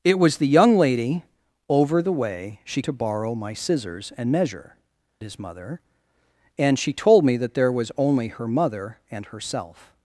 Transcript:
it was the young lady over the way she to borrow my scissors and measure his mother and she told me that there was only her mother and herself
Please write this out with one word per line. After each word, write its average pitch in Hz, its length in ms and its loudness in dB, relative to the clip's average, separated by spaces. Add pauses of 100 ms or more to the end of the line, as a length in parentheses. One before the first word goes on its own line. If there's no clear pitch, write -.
it 185 140 2
was 170 200 4
the 147 100 0
young 196 300 6
lady 131 460 0 (460)
over 147 320 2
the 185 100 -2
way 104 520 -6
she - 180 -4
to 147 100 -6
borrow 113 420 -4
my 107 200 -8
scissors 104 640 -6
and 120 120 -2
measure 151 460 -2 (460)
his 107 160 -14
mother 92 440 -12 (760)
and 139 220 2
she 147 140 -4
told 208 300 6
me 123 140 2
that 117 160 -4
there 127 180 2
was 120 260 -4
only 135 300 0
her 117 200 -8
mother 113 500 -2 (140)
and 104 140 -10
herself - 680 -12 (100)